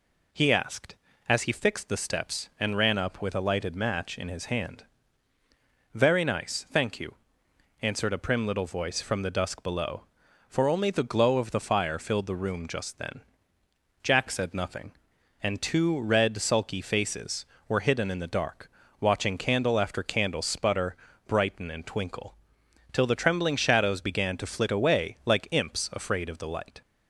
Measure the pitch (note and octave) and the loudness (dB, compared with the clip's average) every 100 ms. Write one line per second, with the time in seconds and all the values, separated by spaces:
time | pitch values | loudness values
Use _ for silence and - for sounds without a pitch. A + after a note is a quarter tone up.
0 | _ _ _ - D3 G#2 - - - - | _ _ _ 2 4 4 2 -12 -16 -20
1 | _ _ - A#2+ - - G#3 - - - | _ _ 2 2 2 0 -2 -2 -6 -4
2 | - E2+ - - - _ G#2+ G2+ A2 G2+ | -2 -4 -4 -8 -10 _ -2 2 2 2
3 | F#2 - G2 F#2+ F#2+ G2+ F#2+ F2 A2+ F2 | -2 -4 -4 0 0 0 -2 -2 -2 -2
4 | F2 - F2 F2+ - A#2+ F2 - - _ | -6 -8 -8 -8 -4 -2 -4 -10 -20 _
5 | _ _ _ _ _ _ _ _ _ A2+ | _ _ _ _ _ _ _ _ _ 4
6 | C#3 F3+ D#3+ F2+ - - - D#3+ A#2+ - | 4 6 2 -2 -4 -8 -2 0 0 -4
7 | D#2+ - _ _ _ _ _ _ A2 G2+ | -12 -12 _ _ _ _ _ _ -2 0
8 | A2 F#2+ - A#2+ G#2+ G2+ F2+ F2+ E2+ - | -2 -2 0 0 0 -2 -2 -4 -4 -6
9 | - G2+ F#2+ F2 F#2 - F#2 F2 E2 - | -4 -2 0 0 -2 -4 -4 -2 -4 -6
10 | - _ _ _ _ - C3+ F3 G3+ F#3+ | -14 _ _ _ _ 0 2 2 0 -2
11 | B2 A2 A#2 C3 A2+ G#2+ - G#2 E2+ D#2+ | -2 4 4 4 0 -4 0 2 2 -4
12 | - G#2+ G2+ F#2 F#2+ F2 E2 D#2+ - - | -2 -2 -2 -4 -4 -4 -6 -8 -10 -10
13 | G1+ - _ _ _ _ _ _ _ _ | -12 -12 _ _ _ _ _ _ _ _
14 | - C3 - - F2+ F#2 F2+ - - _ | 4 4 4 -4 -4 -2 -4 -6 -14 _
15 | _ _ _ _ G#2 G2+ - E3 E3 D#3 | _ _ _ _ -4 -4 -2 0 0 -2
16 | A2+ A2 A2+ G#2+ - A2+ G#2+ F#2+ - G#2+ | 4 4 4 2 2 2 2 -8 0 0
17 | G#2 - - - - _ _ G#2+ - C3 | 0 -6 -8 -10 -10 _ _ 2 2 2
18 | G2 F2+ E2+ G2 D#2+ - - _ _ _ | 0 -2 -2 -2 -4 -8 -20 _ _ _
19 | G#2 G2+ G#2+ F#2 - B2+ B2 A2+ G2+ - | 2 4 0 -2 0 2 2 2 0 -2
20 | - A2+ G2+ E2 - - A2 F#2+ F2+ - | -2 0 0 -2 -4 0 0 2 -2 -6
21 | - _ - G#2+ G2 - F2 D#2+ - A2 | -20 _ 0 2 2 -2 -10 -10 -6 -6
22 | F2+ - - - _ _ _ _ - - | -6 -8 -14 -18 _ _ _ _ -4 0
23 | B2+ A#2 E3 F3 E3+ C#3 - A#2 G2+ F#2+ | 2 4 2 2 0 0 4 4 4 0
24 | G#2 F#2 F#2+ F2+ F#2+ - A2 G2+ C#3+ C3 | -2 0 0 -2 -6 -2 0 4 4 2
25 | E2 - - G#2+ - D#3+ - - - - | 0 -4 2 2 2 -2 -2 -6 -6 -8
26 | - F#2+ E2+ E2 D#2+ E2 - - _ _ | -2 -2 -2 -8 -6 -8 -10 -20 _ _